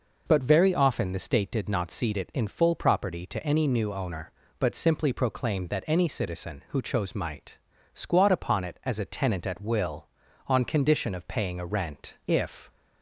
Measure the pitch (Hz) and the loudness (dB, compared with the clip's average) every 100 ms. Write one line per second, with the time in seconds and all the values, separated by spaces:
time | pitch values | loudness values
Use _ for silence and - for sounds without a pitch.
0 | _ _ _ 151 127 156 190 147 135 - | _ _ _ 2 6 6 6 4 2 2
1 | 92 92 - 110 98 113 92 95 87 - | -2 -2 0 0 2 -2 0 -2 -2 -2
2 | 117 101 90 - 107 - 170 170 139 101 | 0 -2 -4 -2 -4 2 0 2 2 2
3 | 95 85 87 117 - 156 151 120 107 98 | -2 -6 -6 -6 0 0 2 2 0 -2
4 | 92 80 82 _ _ _ 123 - 165 156 | -4 -6 -10 _ _ _ -2 2 0 2
5 | 147 - 120 - 120 98 87 98 - 165 | -2 0 -2 -2 -2 -2 -2 -6 0 0
6 | 175 - 98 82 - 76 - 139 - 120 | 2 0 -4 -4 -8 -12 -6 -6 -2 -2
7 | 98 104 82 73 - - _ _ _ - | -2 -4 -4 -6 -16 -20 _ _ _ -12
8 | - 175 202 190 - 104 90 - 131 104 | 0 2 4 2 2 0 0 -4 -4 -4
9 | 98 - 131 95 98 87 104 113 87 76 | -4 0 0 0 -2 -6 -2 0 -2 -6
10 | _ _ _ _ - 131 123 151 139 151 | _ _ _ _ 0 0 2 0 2 2
11 | 117 92 - - 98 90 87 101 82 73 | 0 -6 -4 -4 -2 -4 -2 -2 -2 -6
12 | - - - 160 87 - - _ _ _ | -12 -10 -2 0 0 -8 -18 _ _ _